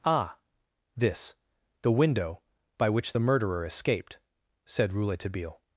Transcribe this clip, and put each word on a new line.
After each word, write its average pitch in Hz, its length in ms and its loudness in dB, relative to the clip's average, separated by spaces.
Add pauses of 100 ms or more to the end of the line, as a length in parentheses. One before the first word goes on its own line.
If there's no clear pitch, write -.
"Ah! 147 340 0 (580)
This 113 380 0 (480)
the 117 100 4
window 113 500 0 (360)
by 110 120 2
which 113 240 0
the 120 80 0
murderer 107 460 0
escaped!" - 540 -4 (460)
said 98 280 -2
Rouletabille. 95 680 -4 (160)